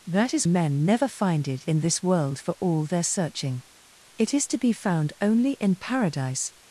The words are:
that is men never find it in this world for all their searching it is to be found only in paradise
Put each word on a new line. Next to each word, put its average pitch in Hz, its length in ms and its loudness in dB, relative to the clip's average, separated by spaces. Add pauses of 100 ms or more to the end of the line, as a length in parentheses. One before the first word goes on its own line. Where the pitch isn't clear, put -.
that 202 260 2
is 302 140 2
men 156 400 2
never 233 220 2
find 170 400 0
it 131 180 -6
in 156 160 2
this 165 220 -2
world 160 360 0
for - 200 -6
all 160 260 0
their 170 180 -2
searching 139 600 -4 (540)
it - 160 0
is 285 160 0
to 294 80 -2
be 240 160 2
found 165 480 0
only 233 320 2
in 196 220 0
paradise 147 800 -4 (180)